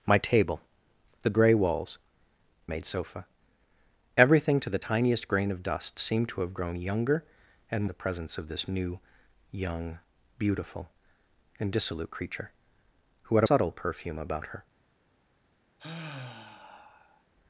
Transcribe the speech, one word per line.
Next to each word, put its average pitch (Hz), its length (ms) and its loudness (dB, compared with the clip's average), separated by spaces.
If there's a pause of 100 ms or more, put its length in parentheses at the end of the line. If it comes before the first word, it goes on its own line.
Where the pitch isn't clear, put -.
My 104 100 6
table, 90 460 2 (580)
the 113 80 2
gray 110 240 6
walls, 85 460 0 (640)
made 80 200 -6
sofa, 92 400 -6 (920)
everything 143 420 6
to 123 100 -4
the 98 160 -4
tiniest 117 440 0
grain 101 240 0
of 90 100 -6
dust 90 380 -6
seemed 113 300 0
to - 120 -6
have 92 140 -4
grown 87 260 -4
younger 117 420 0 (480)
and 104 180 -2
the 92 100 -10
presence 87 400 -4
of 80 80 -10
this - 220 -6
new, 92 320 -4 (500)
young, 85 480 -6 (400)
beautiful, 92 520 -4 (680)
and 101 140 -2
dissolute - 380 -2
creature, - 400 -10 (720)
who - 120 0
had 107 100 8
a 110 40 4
subtle 113 280 4
perfume 82 460 -6
about 78 300 -6
her. - 160 -14 (2750)